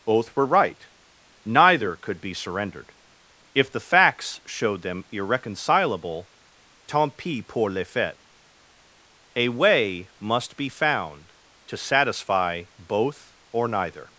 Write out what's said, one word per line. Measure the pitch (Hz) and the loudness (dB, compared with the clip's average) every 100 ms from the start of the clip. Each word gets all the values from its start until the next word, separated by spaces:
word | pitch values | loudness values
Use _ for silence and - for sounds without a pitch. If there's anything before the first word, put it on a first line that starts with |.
Both | - 110 113 | 4 2 2
were | - | -2
right; | 135 180 120 - - _ _ _ _ _ | 2 4 2 -2 -20 _ _ _ _ _
neither | 107 123 180 165 101 | 0 6 6 6 -2
could | 82 - 87 | -6 -8 -8
be | 98 | -8
surrendered. | 87 - 90 101 73 - - _ _ _ _ _ | -10 -6 -4 -6 -8 -20 -20 _ _ _ _ _
If | 135 131 | -2 -2
the | 113 | -4
facts | - 180 175 - - - | 4 6 6 2 -12 -12
showed | - - 113 98 | -14 -4 -2 -2
them | 92 90 - | -6 -8 -8
irreconcilable, | 104 98 127 117 98 - 175 170 95 87 82 92 _ _ _ _ _ - | -8 -2 -4 -4 -8 0 2 2 -4 -6 -10 -12 _ _ _ _ _ -4
tant | 147 151 - | 0 0 -2
pis | 180 127 - | -6 -6 -6
pour | 123 104 | -2 0
les | 95 | -2
faits. | 92 123 90 - _ _ _ _ _ _ _ _ _ _ _ 123 | -4 -4 -4 -6 _ _ _ _ _ _ _ _ _ _ _ 0
A | 120 | 0
way | 120 190 170 104 90 95 - | 4 4 4 2 -4 -12 -10
must | 104 120 - - | -2 -2 -2 -8
be | 139 | -8
found | - 156 131 82 73 76 _ _ _ - | -2 0 0 -4 -12 -20 _ _ _ -14
to | - | -12
satisfy | - 139 135 - - 95 90 85 87 - | 0 2 2 -2 0 0 0 -4 -10 -20
both | 87 104 127 - - _ _ | -4 0 0 -4 -20 _ _
or | 117 117 | -4 -2
neither. | 104 87 - - | -2 -4 -8 -20